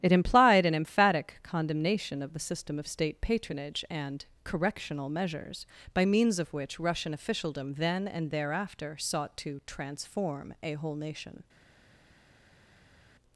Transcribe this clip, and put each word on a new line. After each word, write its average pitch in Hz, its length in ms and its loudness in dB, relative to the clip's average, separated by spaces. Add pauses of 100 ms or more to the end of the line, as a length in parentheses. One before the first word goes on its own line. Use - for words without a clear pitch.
It 180 80 6
implied 190 540 8
an 165 80 4
emphatic 160 680 2
condemnation 156 800 -2
of 143 100 -10
the 160 60 -8
system 151 400 -6
of 147 80 -8
state - 340 -2
patronage 147 680 -4
and 143 380 -6 (180)
"correctional 151 680 -4
measures" 160 580 -6 (260)
by 185 120 4
means 208 340 4
of 160 140 -4
which 139 260 -6
Russian 165 340 -2
officialdom 143 640 -4
then 170 320 0
and 160 240 -4
thereafter 151 680 -4
sought - 400 -4
to 143 300 -8
"transform" 143 960 -6
a 151 100 -4
whole 151 220 -4
nation. - 480 -10 (1900)